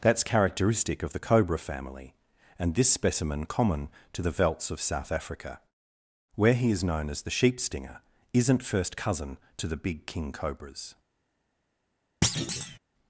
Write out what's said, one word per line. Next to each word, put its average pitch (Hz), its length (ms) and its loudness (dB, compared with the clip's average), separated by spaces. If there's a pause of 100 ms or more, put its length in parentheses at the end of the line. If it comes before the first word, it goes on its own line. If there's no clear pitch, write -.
That's 113 220 4
characteristic 98 800 2
of 82 100 -6
the - 80 -4
cobra 92 380 4
family, 65 580 -10 (420)
and 87 160 0
this 127 180 4
specimen 78 540 -2
common 80 440 0 (240)
to - 80 -4
the 87 100 0
veldts 80 400 2
of 80 100 -8
South 73 320 -4
Africa 78 480 -8 (760)
where 110 160 6
he 120 160 2
is 98 140 0
known 78 260 -2
as 73 120 -8
the - 100 -8
'sheep 127 260 2
stinger' - 420 -8 (320)
isn't 123 300 4
first - 340 -2
cousin 71 420 -4 (180)
to - 100 -6
the 80 100 -2
big 78 300 -6
king 76 240 -6
cobras. 69 640 -10 (2250)